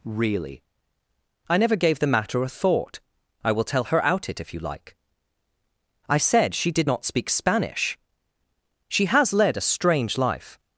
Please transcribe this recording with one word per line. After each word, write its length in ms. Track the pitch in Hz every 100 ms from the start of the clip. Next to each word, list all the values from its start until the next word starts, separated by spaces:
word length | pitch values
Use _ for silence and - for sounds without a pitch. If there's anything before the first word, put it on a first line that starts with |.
"Really. 600 | 117 107 113 101 71 67 _ _ _ _ _ _ _ _ -
I 80 | 180
never 180 | 220
gave 240 | 208 165 151
the 80 | 143
matter 360 | 117 107 123
a 60 | 127
thought. 500 | - 190 139 - - _ _ _ _
I 80 | 113
will 120 | 107
tell 220 | 110 135
her 180 | 120 160
out 260 | 101 190 -
it 100 | -
if 140 | -
you 60 | 82
like. 360 | 156 143 - _ _ _ _ _ _ _ _ _ _ _ -
I 100 | 147
said 360 | - 233 120
she 180 | - 175
did 180 | 165 139
not 180 | 123
speak 240 | - 127 -
Spanish! 680 | - - 214 120 - - - _ _ _ _ _ _ _ _ _
She 180 | - 196
has 260 | 262 269
led 240 | 202 202 101
a 40 |
strange 560 | - - 180 156 113 -
life. 420 | 127 73 - - _